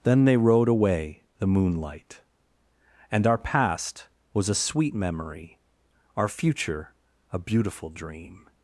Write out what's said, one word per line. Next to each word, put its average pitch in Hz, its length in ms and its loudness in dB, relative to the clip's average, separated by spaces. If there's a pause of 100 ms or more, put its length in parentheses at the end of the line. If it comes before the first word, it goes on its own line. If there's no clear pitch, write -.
Then 131 220 6
they 131 120 6
rode 117 300 4
away 95 560 0 (160)
the 95 80 0
moonlight, 85 720 0 (880)
and 107 160 2
our 117 100 4
past - 720 -4 (240)
was 101 160 0
a 101 60 0
sweet 151 400 -2
memory, 82 680 -6 (560)
our 107 120 0
future - 680 -4 (380)
a 90 80 -6
beautiful 101 500 -2
dream. 80 600 -16 (140)